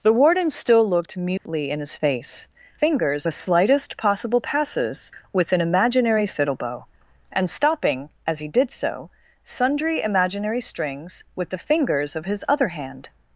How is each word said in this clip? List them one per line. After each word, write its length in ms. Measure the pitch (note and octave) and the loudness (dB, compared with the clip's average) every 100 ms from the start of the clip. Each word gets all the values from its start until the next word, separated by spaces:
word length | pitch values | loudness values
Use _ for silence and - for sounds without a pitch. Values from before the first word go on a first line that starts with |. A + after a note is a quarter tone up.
The 100 | G#3+ | 4
warden 360 | A3+ D4 F4+ E4+ | 6 4 4 0
still 340 | - - A3+ | 0 4 4
looked 320 | A3 F3 E3+ | 6 0 -2
mutely 540 | F3+ F3+ F#3 - D#3+ C#3+ | -6 -4 -4 -4 -6 -4
in 100 | D3+ | -4
his 160 | D3 | -4
face, 520 | - D3 B2+ - - - _ - _ | 0 0 0 -2 -2 -4 _ -20 _
fingers 500 | D#4 C#4+ D3+ D3 | 0 2 0 0
the 80 | E3+ | 0
slightest 640 | - - F3 G#3 C#4 - - | 0 2 2 4 2 0 -2
possible 460 | G#3 G3+ A3 A#3+ | 0 0 0 -2
passes 680 | - D4 C#4+ D#3 A2+ C#3 - - _ | 0 -2 0 0 -2 -2 -4 -6 _
with 220 | F#3 F3 | -2 2
an 80 | F3+ | 2
imaginary 640 | E3+ F3+ A#3+ B3 A#3 G#3+ G#3 | 2 2 4 2 2 2 0
fiddle 300 | - C#3+ C3 | 0 -2 -2
bow, 280 | A#2+ A#2+ - _ _ _ - | -6 -8 -14 _ _ _ -8
and 160 | - F#3 | -2 0
stopping, 640 | - C#4+ D#4+ E3 C#3+ C#4+ _ - | 2 2 2 0 -2 -8 _ -4
as 120 | D#3 | -4
he 100 | D3+ | 0
did 220 | A#3 C4+ | 0 0
so, 380 | - B2 - D#3+ _ _ _ | 0 -4 -4 -14 _ _ _
sundry 600 | - - B3+ C#4+ D#4 D#4+ | -6 0 0 0 -2 -2
imaginary 580 | G#3+ G3 F3+ G3 G#3 A#3+ | 0 0 0 -2 -4 -4
strings 640 | - - D3+ C#3 E3 - - | -6 -6 -6 -6 -10 -10 -10
with 140 | - F3 | -8 -6
the 160 | F3+ | -6
fingers 500 | - D#4+ A#3+ C#3+ D3 | -2 0 0 0 -2
of 120 | D#3+ E3+ | -4 -4
his 180 | G3+ - | -6 -2
other 220 | C#4+ G#3+ | 0 0
hand. 400 | D#3+ C3+ C3+ - _ _ | -4 -10 -12 -18 _ _